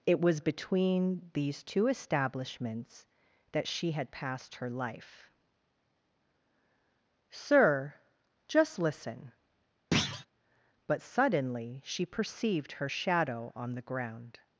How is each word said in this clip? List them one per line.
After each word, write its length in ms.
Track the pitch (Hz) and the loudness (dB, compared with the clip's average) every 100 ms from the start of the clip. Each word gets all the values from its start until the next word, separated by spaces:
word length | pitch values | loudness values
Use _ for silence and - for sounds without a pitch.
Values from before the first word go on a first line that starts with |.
It 140 | - 165 | 4 4
was 220 | 175 156 | 4 4
between 880 | 151 - - 185 185 185 185 185 175 | 0 -2 -2 2 4 2 2 -2 -4
these 300 | 147 143 143 | -2 -2 -4
two 240 | - 190 233 | -4 0 2
establishments 1160 | 262 - 147 135 131 127 - 120 110 120 - _ _ _ _ _ | 0 0 0 0 -2 -8 -6 -6 -6 -10 -18 _ _ _ _ _
that 140 | 156 - | -4 -2
she 240 | - 170 | -2 -2
had 200 | 156 127 | -2 -6
passed 440 | - 139 127 - | -6 -6 -6 -10
her 140 | - 123 | -8 -6
life. 600 | 123 123 170 - - - _ _ _ _ _ _ _ _ _ _ _ _ _ _ _ _ _ _ _ _ | -4 -6 -6 -18 -20 -20 _ _ _ _ _ _ _ _ _ _ _ _ _ _ _ _ _ _ _ _
"Sir, 680 | - - 285 190 139 143 - _ _ _ _ - | -18 4 8 8 6 -2 -12 _ _ _ _ 0
just 300 | 302 311 - | 2 2 2
listen." 540 | 160 - - 117 127 _ _ _ _ _ _ - - - - _ _ _ _ _ - | -2 -2 -10 -12 -16 _ _ _ _ _ _ 2 2 -6 -16 _ _ _ _ _ -2
But 140 | 147 | -2
suddenly 800 | - - 269 165 131 120 117 135 | 0 2 4 4 0 -4 -8 -12
she 200 | - - | -10 -4
perceived 680 | 180 - 208 - 226 170 139 | -2 -2 -4 -2 0 0 -2
her 180 | - 139 | -6 -4
shadow 640 | - - 175 147 117 117 | -2 0 2 2 -2 -8
on 180 | - 123 | -8 -6
the 80 | 123 | -6
ground. 600 | - 131 120 113 120 - _ | -6 -4 -4 -8 -16 -20 _